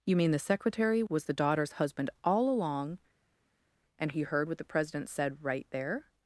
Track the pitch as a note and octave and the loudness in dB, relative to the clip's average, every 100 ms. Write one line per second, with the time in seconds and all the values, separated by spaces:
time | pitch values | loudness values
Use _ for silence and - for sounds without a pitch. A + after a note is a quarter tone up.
0 | - F3+ E3 D3+ - G3+ A3+ A3 A3 A3+ | 4 4 4 2 2 0 0 0 2 2
1 | A3 D#3 - D3+ D3 D3+ D3 - D3 - | 2 -2 -2 0 2 2 -2 0 -2 0
2 | C#3 - E3+ G3+ C4 B3+ D#3+ C#3+ C#3+ F3 | -6 -2 2 2 2 0 0 -2 -4 -8
3 | _ _ _ _ _ _ _ _ _ _ | _ _ _ _ _ _ _ _ _ _
4 | D#3 D3+ D3 D3 D3+ E3 - D#3+ D3+ D3 | -4 -4 -2 -2 -2 -6 -2 -2 -2 -6
5 | - - C#3+ C#3+ C#3+ C3 - C3+ C#3 A#3+ | -6 -4 -4 -4 -4 -4 -4 -6 -4 -6
6 | - _ | -8 _